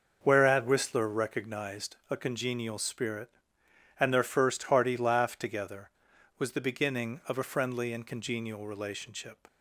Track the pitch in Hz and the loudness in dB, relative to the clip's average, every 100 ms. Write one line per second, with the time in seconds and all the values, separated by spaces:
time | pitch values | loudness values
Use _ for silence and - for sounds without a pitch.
0 | _ _ 139 139 135 135 117 135 - 127 | _ _ 6 8 8 6 2 0 2 -2
1 | 110 107 110 120 107 104 101 101 - - | 0 0 -2 -4 -8 -10 -8 -10 -12 -14
2 | _ 131 131 117 123 120 113 107 - - | _ -6 -4 -4 -4 -4 -6 -6 -8 -4
3 | 113 107 120 _ _ _ _ _ _ - | -6 -6 -12 _ _ _ _ _ _ -2
4 | 135 127 120 - 131 - - 135 123 120 | 2 4 2 4 2 2 4 4 4 0
5 | 120 120 120 - 113 104 95 98 101 _ | 2 2 2 -2 -6 -6 -8 -12 -18 _
6 | _ _ _ _ 131 143 127 - 143 127 | _ _ _ _ -4 -2 -4 -2 -2 0
7 | 117 123 - 127 127 147 127 120 120 117 | -4 -8 -6 -4 -2 -2 -2 -2 -4 -6
8 | 113 120 107 117 113 104 104 101 104 101 | -8 -8 -6 -6 -6 -8 -10 -6 -6 -8
9 | - 101 113 101 - _ | -10 -14 -14 -18 -20 _